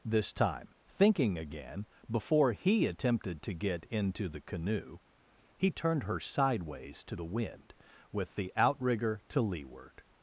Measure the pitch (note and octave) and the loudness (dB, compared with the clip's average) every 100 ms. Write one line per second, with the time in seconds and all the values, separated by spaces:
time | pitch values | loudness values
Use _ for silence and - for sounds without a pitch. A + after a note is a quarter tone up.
0 | - A2 G#2 - G#2+ C2 - _ _ - | 2 0 0 0 0 0 -12 _ _ 4
1 | G#3 G3 A#2 F2 D2+ D2+ B1+ D#2+ G#2+ - | 4 6 2 0 -6 -8 -8 -10 -10 -14
2 | - A2 - D3+ C3+ G#2 F#3 A3 A#2+ F2 | -4 -4 2 4 4 4 2 4 2 0
3 | B2 A#2 - E2 - E2+ G2 F2 - A2 | 0 0 -2 -6 -6 -2 -2 -2 -4 0
4 | G2 - F#2+ F2+ - F2+ E2+ G#2+ - D#2+ | 0 0 -4 -6 -8 -4 -2 -2 -4 -16
5 | _ _ _ _ _ _ F#3+ - E3 D#3+ | _ _ _ _ _ _ -2 0 -2 0
6 | G2 F2+ - - C3+ A#2 D#2+ C2+ C#2 C#2+ | -2 -4 -4 0 2 2 -4 -8 -12 -14
7 | - F2+ E2 G#2+ G#2 - - - - - | -10 -6 -4 -2 -2 -6 -20 -20 -20 -20
8 | - G#2 F2+ - F#2 - A#2+ C#3+ B2 A#2 | -8 -4 -4 -4 -4 4 4 4 0 2
9 | A2+ G#2 _ C#3 A2 E2+ C2 B1+ C2+ - | 0 -2 _ 0 0 -2 -6 -14 -18 -20
10 | _ _ | _ _